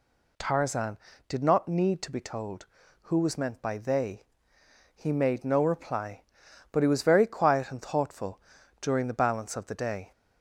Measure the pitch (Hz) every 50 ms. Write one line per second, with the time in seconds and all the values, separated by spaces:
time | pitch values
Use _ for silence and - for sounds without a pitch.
0 | _ _ _ _ _ _ _ _ - - 143 143 143 131 - 123 110 110 107 -
1 | _ - - _ _ _ 135 127 135 156 175 202 - 170 170 175 180 190 190 170
2 | - - 131 123 - - - 113 110 104 98 92 - _ _ _ _ _ _ _
3 | _ - 165 165 165 156 - 151 139 127 113 - - 113 107 104 107 127 135 139
4 | 127 104 95 - _ _ _ _ _ _ _ _ _ _ _ _ _ _ _ _
5 | - 156 147 143 139 131 127 123 - 131 139 143 147 160 170 160 - - 123 107
6 | 107 104 101 - _ _ _ _ _ - - - - _ - 151 147 143 147 135
7 | - 160 165 190 226 220 - - 170 151 139 135 131 - 131 - - - - 151
8 | 143 - - - 107 95 - _ _ _ - - _ _ _ _ - 139 135 131
9 | 127 123 120 - 127 120 113 110 107 - - - 98 - 107 - 123 117 107 98
10 | 90 - _ _ _ _ _ _